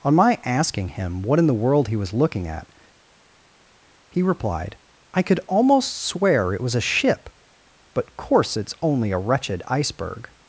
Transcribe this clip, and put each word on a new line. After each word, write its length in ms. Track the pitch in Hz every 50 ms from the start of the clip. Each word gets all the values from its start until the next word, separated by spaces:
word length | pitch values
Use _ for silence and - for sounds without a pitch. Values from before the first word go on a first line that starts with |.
| -
On 120 | 139 151
my 240 | 170 202 240 233 - -
asking 460 | 123 123 135 156 - - 104 95 90
him 320 | - - 95 87 87 92
what 180 | 95 110 143 165
in 80 | 170
the 60 | 156 127
world 340 | 104 110 127 143 147 131
he 80 | 104 113
was 180 | 107 101 87 98
looking 340 | 120 151 160 - 101 90
at, 200 | 82 78 80 - _ _ _ - _ _ _ _ _ _ _ _ _ _ _ _ _ _ _ _ _ _ _ _ _ _ _ _ _
he 140 | - 180
replied 540 | 185 185 175 - - 104 85 80 82 98 - _ _ _ _ _ _ _
"I 100 | - 185
could 180 | 180 - 185 165 -
almost 560 | - 185 202 247 262 277 269 247 - - -
swear 500 | - - - 175 196 196 156 117 95 90
it 80 | 98 -
was 140 | 123 123 120
a 60 | 123
ship, 480 | - - - - - 262 - - _ - _ _ _ _ _ _ _ _ _ _ _ _
but 240 | _ 113 - - _
course 400 | - - - 285 208 117 - -
it's 180 | 110 101 - - _
only 300 | - 156 147 127 113 101
a 80 | 95 90
wretched 440 | 95 110 127 135 - - 98 82 -
iceberg." 640 | - 127 143 147 - - - 85 85 92 - 120 - _ _ _